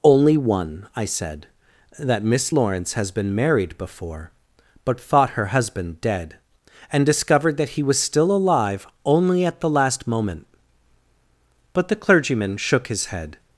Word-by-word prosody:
"Only 150 +1 +7
one," 100 - -2
I 110 -4 -4
said, 75 -6 -5 0.5
"that 125 -7 -1
Miss 130 +7 +1
Lawrence 100 - 0
has 100 -4 -4
been 100 0 -3
married 100 - +1
before, 85 -4 -12 0.5
but 125 -2 -2
thought 135 +2 +3
her 110 -3 -3
husband 95 -10 -3
dead, 90 -6 -4 0.5
and 145 -1 +2
discovered 150 +1 +3
that 155 -2 -3
he 150 - -1
was 140 -1 +2
still 155 +5 +2
alive 170 - +1 0.2
only 180 +5 +3
at 170 -1 -2
the 165 - -1
last 135 -3 +1
moment." 105 -8 -4 1.3
But 180 -1 -1
the 215 - 0
clergyman 135 - +2
shook 125 +4 0
his 105 -5 -3
head. 80 -5 -11
125 Hz, 150 wpm, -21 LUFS, 100-150 Hz, 1.3 s, Only